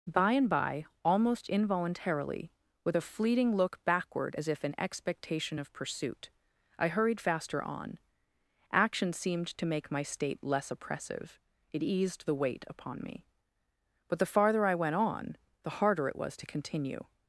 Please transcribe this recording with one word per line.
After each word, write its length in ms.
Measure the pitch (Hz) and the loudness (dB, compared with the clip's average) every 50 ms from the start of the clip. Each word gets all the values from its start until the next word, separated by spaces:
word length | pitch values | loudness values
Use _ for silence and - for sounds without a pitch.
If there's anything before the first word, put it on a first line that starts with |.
| _ | _
By 240 | - - 185 185 208 | 2 4 6 6 6
and 180 | 247 277 269 208 | 6 4 4 4
by, 360 | 170 143 139 135 135 151 151 - _ _ _ | 2 2 0 -2 -4 -6 -10 -12 _ _ _
almost 420 | 165 185 208 226 240 240 - - | 4 4 6 4 2 2 0 -2
involuntarily, 1040 | - - 202 214 202 196 180 175 170 175 - - 190 160 143 143 139 - - - - _ _ _ _ _ _ _ | -2 0 2 2 2 2 0 0 -2 -4 -2 -2 -2 0 0 -2 -4 -6 -8 -8 -12 _ _ _ _ _ _ _
with 140 | 170 170 | 0 0
a 60 | 170 | 0
fleeting 520 | 160 - - - 214 226 240 247 247 240 214 | -2 -2 -4 0 2 2 4 4 4 4 4
look 300 | 196 185 185 - - _ | 4 2 2 0 -2 _
backward 500 | 185 175 180 - _ - - 135 - - | 2 2 2 0 _ -4 -4 -4 -2 -4
as 120 | - 151 | -4 -2
if 160 | 156 151 - - | -2 -2 0 -2
in 120 | 143 - | -4 -2
expectation 840 | - 185 190 - - _ 180 175 _ - - 160 156 - - 160 | -2 -4 -4 -4 -4 _ -4 -4 _ -4 -4 -4 -4 -4 -4 -6
of 140 | 147 143 - | -6 -8 -10
pursuit, 600 | _ - 131 - - - 160 123 - _ - - _ _ _ _ _ _ _ _ _ | _ -10 -8 -8 -6 -4 -6 -6 -6 _ -16 -20 _ _ _ _ _ _ _ _ _
I 120 | - - 170 | 0 0 0
hurried 320 | 165 208 220 226 226 208 | 2 2 2 2 0 0
faster 420 | - 185 165 160 - - - 143 - | 0 0 0 0 -2 -4 -4 -4 -4
on. 360 | - 143 - - - - - _ _ _ _ _ _ _ _ _ _ _ _ _ _ - | -4 -8 -8 -8 -10 -12 -14 _ _ _ _ _ _ _ _ _ _ _ _ _ _ 4
Action 400 | 180 208 226 - - 196 180 170 | 4 4 4 2 -2 -2 -2 -2
seemed 340 | - - 185 175 170 175 | -2 -2 -2 -2 -2 -4
to 180 | - - - 180 | -6 -6 -4 -2
make 260 | 165 156 151 - - | 0 0 -2 -2 -2
my 120 | 151 143 147 | -4 -4 -4
state 400 | - - - 147 139 - - - | -4 -4 -4 -4 -4 -4 -4 -2
less 260 | 135 143 139 - - | 0 0 0 0 -4
oppressive; 680 | - - - - - - - - - - - - - _ _ _ _ _ _ _ | -10 -10 -6 -8 -8 -8 -6 -8 -8 -8 -8 -12 -16 _ _ _ _ _ _ _
it 100 | - 151 | -6 -4
eased 440 | 156 - 196 185 190 185 - - - | -2 0 0 0 0 0 -2 -6 -4
the 100 | - 151 | -4 -2
weight 300 | 135 143 131 - - - | 0 0 -2 -2 -6 -12
upon 360 | - - - - 131 123 - - | -16 -16 -12 -12 -12 -10 -10 -10
me. 220 | - - - _ _ _ _ _ _ _ _ _ _ _ _ _ _ _ _ _ _ | -10 -12 -14 _ _ _ _ _ _ _ _ _ _ _ _ _ _ _ _ _ _
But 100 | 180 170 | 0 0
the 60 | 190 | 0
farther 400 | - - 208 202 214 220 220 208 | 4 6 6 6 6 6 4 4
I 100 | 196 180 | 2 2
went 220 | 170 170 151 151 | 2 2 0 2
on, 400 | 185 226 190 - - - - - _ _ _ _ _ _ | 2 2 0 0 -4 -8 -10 -12 _ _ _ _ _ _
the 160 | 160 - - | -10 -2 2
harder 300 | 202 208 202 160 139 131 | 4 4 4 4 0 -2
it 80 | - | -2
was 180 | - - 143 - | -4 -6 -6 -6
to 80 | - - | -10 -14
continue. 600 | - - 156 - - - 156 139 131 - - - _ _ _ _ | -8 -6 -6 -6 -4 -4 -4 -2 -4 -6 -8 -12 _ _ _ _